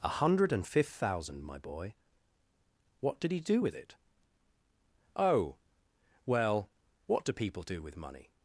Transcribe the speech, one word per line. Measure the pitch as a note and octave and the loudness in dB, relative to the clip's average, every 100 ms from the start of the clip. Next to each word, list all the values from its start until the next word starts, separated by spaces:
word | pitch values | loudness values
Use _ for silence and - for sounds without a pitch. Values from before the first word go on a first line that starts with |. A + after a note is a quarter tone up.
A | D#2 | -2
hundred | - D3 F#3 G3 | 2 4 4 4
and | A2+ | 2
fifth | F2 D3 C#3+ | 2 2 2
thousand, | - G#2+ F2+ D2 C#2+ | 0 -2 -2 -6 -10
my | D2 C#2 | -10 -10
boy! | - D2+ G2 - _ _ _ _ _ _ _ _ _ _ | -10 -8 -8 -12 _ _ _ _ _ _ _ _ _ _
What | C#3 - | -4 -2
did | E3 | -2
he | F3 | -2
do | D#3+ A3+ | 2 2
with | E3 | 2
it? | C2 - - _ _ _ _ _ _ _ _ _ _ _ - | -4 -16 -20 _ _ _ _ _ _ _ _ _ _ _ 0
Oh, | F#3+ C#3 D2+ - _ _ _ _ _ _ - | 4 4 2 -6 _ _ _ _ _ _ 0
well, | A#2+ A2 G#2+ G2+ _ _ _ - | 2 2 0 -2 _ _ _ -2
what | G#2+ | -2
do | - | 0
people | - G#2+ F2+ | -2 -4 -4
do | E2+ F2+ | -8 -8
with | D#2 F2 | -8 -12
money? | D2 C2+ - _ | -14 -14 -20 _